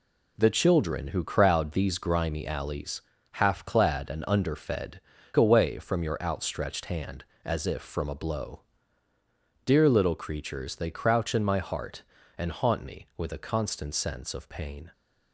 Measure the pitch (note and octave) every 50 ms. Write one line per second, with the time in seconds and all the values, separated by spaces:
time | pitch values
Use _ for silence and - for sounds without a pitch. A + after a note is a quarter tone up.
0 | _ _ _ _ _ _ _ - G#2+ A2 - - - E3+ F3+ D#3 G2+ E2+ C#2+ C2+
1 | C#2+ C#2 E2 F#2 D#2+ - - - G2+ F#2+ F2 E2 D#2 D2+ - F#2+ G2 G2 F2 -
2 | - F2 E2+ E2+ E2 D#2+ D2+ D#2 B1 - D#2 C#2+ C#2 D2 D2 D2 - - - -
3 | _ _ _ _ _ _ - - G2+ G2 F#2+ - - - - A2+ G#2 E2 C#2+ C#2
4 | C#2 - D2 D#2+ - - G2+ G2+ F2+ E2 D2+ - - - C#2+ - - - - -
5 | _ _ _ - - _ - D3 A#2 G#2+ A#2 A#2 F2+ C#2+ A1 - - - G2 F2
6 | E2+ D#2 D2+ - - E2+ D#2 - - - - - D2+ C#2 - - - - F2+ D#2+
7 | C#2+ B1+ C2+ - - _ _ _ _ - E2 D#2 D#2 F#2+ D#2 - - - - E2+
8 | D2+ C#2+ D2 - - D#2+ D#2 C#2+ A#1 - - - _ _ _ _ _ _ _ _
9 | _ _ _ _ _ _ _ _ _ _ _ _ _ - C3+ D3+ D#3 D3 B2 G#2+
10 | F#2 F2+ E2 - - - D#2 D2+ - - D2 C#2 C2 - - - F2 E2+ - -
11 | - A2+ A#2 A#2 A2 - - - G#2 G2+ G2 G2 - - - D2 A#1 - - -
12 | _ _ _ _ _ _ _ - E2+ E2 D#2+ - - A#2+ F2 - - - - -
13 | - _ _ - E2+ D#2+ D#2+ D2+ - - - A2+ A2 G2+ - - D#2 D2 - -
14 | - - - B1 C2 - - C2 - _ - - D#2 C#2+ C#2+ D2 D#2 E2+ _ _
15 | _ _ _ _ _ _